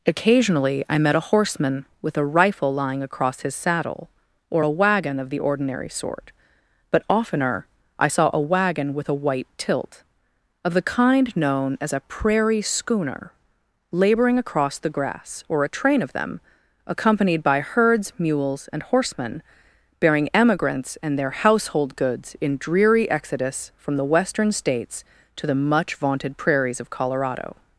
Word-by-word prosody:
Occasionally 165 - +3
I 155 - +2
met 150 0 +4
a 160 +1 -1
horseman 150 -11 +1 0.2
with 155 0 -5
a 150 - +1
rifle 165 -2 +3
lying 135 -1 -3
across 130 -1 -3
his 140 -1 -4
saddle, 170 +1 -2 0.4
or 165 -2 +1
a 150 -1 +2
wagon 190 -6 +2
of 130 0 -8
the 145 - -3
ordinary 140 -2 -3
sort, - - -8 0.6
but - - +3
oftener 170 - 0 0.3
I - - +4
saw - - +3
a - - +1
wagon 160 -3 0
with 145 0 -6
a 140 -1 -2
white 135 -3 -2
tilt, - - -4 0.6
of 175 - 0
the 185 -1 +2
kind 250 +1 +3
known 135 -3 0
as 150 0 -5
a 135 - -2
"Prairie 220 +5 +1
Schooner," 195 - -2 0.6
laboring 225 +7 +4
across 150 - -1
the 160 -2 -5
grass, 140 -1 -6
or 150 -3 0
a 145 - 0
train 275 - +2
of - - -7
them, - - -6 0.5
accompanied 205 -7 +2
by 140 -2 +3
herds, 230 +3 +2
mules, 145 -4 -2
and 150 - -6
horsemen, 255 0 -2 0.6
bearing 150 -4 +4
emigrants 170 - +3
and 145 -3 -2
their 135 -1 -2
household 160 -8 +2
goods 125 -3 -3
in 140 -3 -1
dreary 210 +10 +3
exodus 140 -3 -3
from 145 - -5
the 140 +1 -2
Western 195 +6 +2
States 125 - -3 0.3
to - - -7
the 140 - +1
much 150 +4 +1
vaunted 140 0 -3
prairies 135 -7 +1
of 120 - -14
Colorado. 130 0 -4
150 Hz, 155 wpm, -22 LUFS, 140-195 Hz, 0.6 s, met